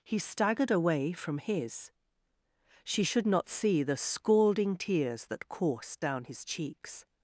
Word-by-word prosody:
He 220 Hz, -2 st, -2 dB
staggered 225 Hz, +6 st, +1 dB
away 165 Hz, -6 st, +2 dB
from 160 Hz, -4 st, -5 dB
his. 160 Hz, -, -4 dB, 0.9 s
She 205 Hz, -, 0 dB
should 220 Hz, +6 st, +1 dB
not 185 Hz, -4 st, +2 dB
see 190 Hz, -9 st, +3 dB
the 140 Hz, 0 st, -1 dB
scalding 210 Hz, +2 st, +3 dB
tears 145 Hz, -, -2 dB
that -, -, -9 dB
coursed -, -, -3 dB
down 130 Hz, -3 st, -3 dB
his -, -, -8 dB
cheeks. -, -, -7 dB
185 Hz, 140 wpm, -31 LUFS, 145-215 Hz, 0.9 s, see